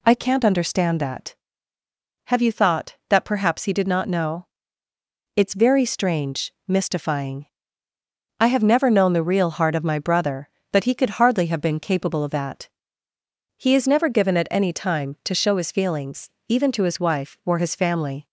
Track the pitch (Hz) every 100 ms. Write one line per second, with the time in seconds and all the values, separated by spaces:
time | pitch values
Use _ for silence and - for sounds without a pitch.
0 | - 240 254 262 226 180 170 - 175 165
1 | 139 131 - _ _ _ _ _ _ _
2 | _ _ - 240 233 - 196 160 - -
3 | _ 196 - 208 196 - - 190 190 185
4 | - 175 156 165 - _ _ _ _ _
5 | _ _ _ - 196 190 233 277 247 -
6 | 185 160 139 135 - _ - 190 - 165
7 | - 143 139 135 143 _ _ _ _ _
8 | _ _ _ _ 240 247 208 240 254 208
9 | 185 170 160 190 175 156 160 156 160 151
10 | 147 170 160 135 143 _ _ 196 240 247
11 | 247 - 240 208 170 165 156 151 - 185
12 | 170 156 147 147 139 - - _ _ _
13 | _ _ _ _ _ _ 254 262 262 294
14 | 311 226 190 175 165 202 190 - 196 156
15 | 139 143 - 180 208 196 170 - 190 151
16 | 139 - - _ - 240 277 240 185 170
17 | 175 147 135 _ - 170 170 - 175 170
18 | 147 135 -